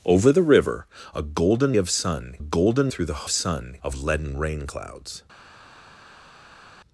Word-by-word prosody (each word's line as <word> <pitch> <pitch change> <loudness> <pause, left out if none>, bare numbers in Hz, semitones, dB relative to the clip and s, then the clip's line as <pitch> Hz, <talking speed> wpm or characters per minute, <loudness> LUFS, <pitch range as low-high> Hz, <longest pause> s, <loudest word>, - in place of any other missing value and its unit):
Over 95 +10 +6
the 190 - +4
river 155 -6 +3 0.3
a - - -5
golden 95 - +1
of 95 -3 +1
sun 65 -9 -2
golden 110 - +1
through 130 - -4
the - - -8
sun 60 +1 -2
of 70 -1 -8
leaden 75 -2 -3
rain 75 -2 -5
clouds. - - -12
80 Hz, 130 wpm, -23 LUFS, 75-110 Hz, 0.3 s, Over